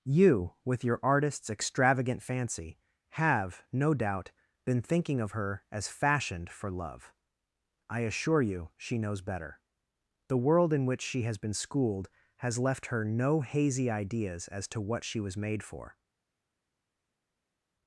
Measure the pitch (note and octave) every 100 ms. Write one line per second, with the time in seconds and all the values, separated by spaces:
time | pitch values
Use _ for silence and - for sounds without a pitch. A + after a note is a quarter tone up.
0 | C3 D3+ G3 A2+ F2+ _ B2 B2 A#2+ A#2
1 | B2+ C#3+ D3 - - G#2+ - - B2+ C3
2 | B2+ A#2+ - B2+ A#2+ - D#2+ - _ _
3 | _ - D#3+ B2 F#2+ - _ B2+ D3 C#3
4 | G#2+ F#2+ - _ _ _ - B2 - E3+
5 | E3+ C3+ G#2+ A2+ G2 G2 _ G#2 - -
6 | C#3+ D3 - F2 F2 - G2+ F2+ D#2+ B1
7 | - _ _ _ _ _ _ _ - A2+
8 | A#2 - - D#3+ A2+ F2+ E2 _ - A#2+
9 | G#2+ G2+ F#2+ F2+ D2+ - _ _ _ _
10 | _ _ _ C3 B2+ E3+ F3 D3+ B2+ B2+
11 | - C3 A2+ G#2+ A2 G2+ - C#3+ A#2+ F#2+
12 | F#2+ _ _ _ B2+ A#2 C3 C3 - A#2
13 | G#2+ A2+ C3 D#3+ B2 D3 D3 C3 B2 G#2+
14 | G2 A#2 G2+ E2+ - G2 - A#2 G2+ A#2
15 | - A#2 G2+ G2 G#2 G#2+ - C#2+ A#1 -
16 | _ _ _ _ _ _ _ _ _ _
17 | _ _ _ _ _ _ _ _